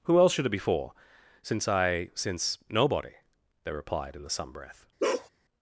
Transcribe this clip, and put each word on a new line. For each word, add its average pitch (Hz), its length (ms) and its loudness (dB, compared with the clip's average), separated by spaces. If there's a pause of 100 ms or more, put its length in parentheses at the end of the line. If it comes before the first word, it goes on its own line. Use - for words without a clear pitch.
"Who 170 160 6
else 180 140 8
should 143 140 -2
it 113 40 2
be 98 80 0
for? 78 360 0 (480)
since 110 260 -2
I 90 460 2
since - 440 -4 (120)
nobody" 110 440 0 (500)
they - 80 -8
replied 73 440 -6
in 73 80 -14
the 71 60 -14
some 69 220 -8
breath. - 340 -18 (760)